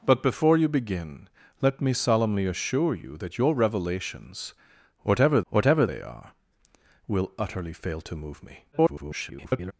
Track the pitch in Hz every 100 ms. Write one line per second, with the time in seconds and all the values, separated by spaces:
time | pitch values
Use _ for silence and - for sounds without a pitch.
0 | - 127 131 - 156 160 156 147 110 90
1 | 80 67 104 _ _ _ 135 - 135 127
2 | - 113 110 101 95 90 - 127 165 95
3 | 64 78 90 - 135 139 110 104 87 92
4 | - - 55 - - _ _ _ _ _
5 | - 101 147 139 90 107 117 160 107 62
6 | 50 57 - _ _ _ _ _ _ _
7 | - 98 95 - 101 95 82 80 92 80
8 | - 80 76 73 - - _ - 160 -
9 | 73 76 - - 87 123 90